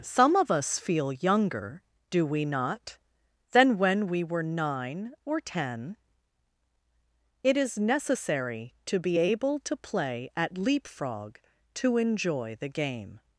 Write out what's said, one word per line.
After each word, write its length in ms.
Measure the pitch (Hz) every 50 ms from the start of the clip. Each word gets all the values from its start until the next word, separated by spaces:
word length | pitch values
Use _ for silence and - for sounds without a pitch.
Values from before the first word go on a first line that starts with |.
| -
Some 320 | - - - 254 285 349
of 140 | 392 349 -
us 300 | 185 147 131 - - -
feel 340 | - - 175 156 143 135 135
younger, 720 | 131 175 185 196 214 214 180 131 107 98 101 135 185 _ _ _ _ _ _
do 160 | - 175 165
we 180 | 143 151 151 151
not, 540 | 147 143 135 123 135 196 226 _ - - _ _ _ _ _ _ _ _ _ _ _
than 260 | - 240 262 269 233
when 300 | 180 190 185 190 208 214
we 160 | 180 175 175 175
were 180 | 160 170 170
nine 720 | 160 160 165 165 156 151 139 131 123 127 143 185 214 240 285 _ _
or 140 | 285 302 320
ten? 560 | _ - - 180 147 127 120 113 117 160 214 _ _ _ _ _ _ _ _ _ _ _ _ _ _ _ _ _ _ _ _ _ _ _ _ _ _ _ _ _ -
It 120 | 262 269
is 220 | 285 277 240 -
necessary 960 | 208 208 214 254 294 - - 269 - - - 156 139 127 123 117 113 117 123 _ _ _
to 120 | - - 190
be 200 | 156 185 170
able 420 | 170 165 190 226 226 - 269 294 294
to 160 | _ - 302
play 540 | - - - - 190 151 135 123 120 127 - _
at 200 | 165 165 175 180
leapfrog 800 | 185 190 254 285 285 _ - - - 151 127 113 104 104 107 - - _ _ _ _ _ _ _
to 220 | - - 254 240
enjoy 580 | 233 233 226 220 196 - 180 151 131 117 113 113 -
the 100 | 147 143
game. 500 | 139 - 151 139 127 117 101 92 95 107 _ _ _